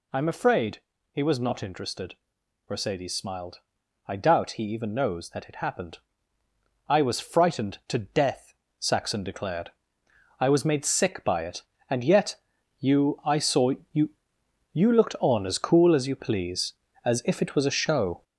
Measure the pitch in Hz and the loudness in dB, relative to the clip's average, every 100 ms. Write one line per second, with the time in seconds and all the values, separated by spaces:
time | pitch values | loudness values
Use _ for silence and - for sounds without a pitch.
0 | _ 135 156 - 247 220 110 - _ _ | _ -4 -2 0 2 2 0 -6 _ _
1 | _ - 143 131 123 - 104 90 101 - | _ -4 0 0 -2 -6 -8 -10 -12 -10
2 | 90 - _ _ _ _ _ 104 110 92 | -12 -12 _ _ _ _ _ -6 -6 -6
3 | 90 - 101 92 90 - _ _ _ _ | -8 -8 -8 -8 -10 -14 _ _ _ _
4 | - 101 156 160 92 - 107 110 110 113 | -10 0 4 4 2 -6 -6 -4 -6 -2
5 | 131 87 - - - - 156 - 85 - | -4 -4 -10 -14 -14 -10 -8 -8 -14 -16
6 | _ _ _ _ _ _ _ _ - 147 | _ _ _ _ _ _ _ _ 0 2
7 | 131 110 - 170 175 - 104 - - 127 | 2 -2 0 2 4 2 -6 -8 -6 -6
8 | 98 - 135 - - _ _ _ - 107 | -2 0 0 -2 -20 _ _ _ -2 -2
9 | - 107 95 - 101 85 - _ _ _ | -2 -6 -6 -6 -6 -6 -10 _ _ _
10 | _ _ _ _ 131 143 156 151 - - | _ _ _ _ 2 2 2 -2 -2 0
11 | 185 - - 87 82 - _ _ _ 131 | -2 -2 -2 -2 -4 -12 _ _ _ -2
12 | 123 196 196 - _ _ _ _ 131 143 | 4 4 2 -12 _ _ _ _ 2 4
13 | 143 - 156 151 - 147 127 139 _ 151 | 2 -2 -2 -2 0 2 2 0 _ -2
14 | 151 _ _ _ _ _ _ 147 220 226 | -2 _ _ _ _ _ _ 0 4 4
15 | 214 - 165 113 95 - - 170 175 151 | 2 2 2 2 0 -4 4 6 8 4
16 | 127 131 - 104 87 90 - _ _ _ | 0 -6 -2 -2 -2 -4 -8 _ _ _
17 | 123 120 - - 175 151 135 - - 147 | -2 0 -2 -2 -2 0 0 -2 -2 0
18 | 95 85 _ | 0 -4 _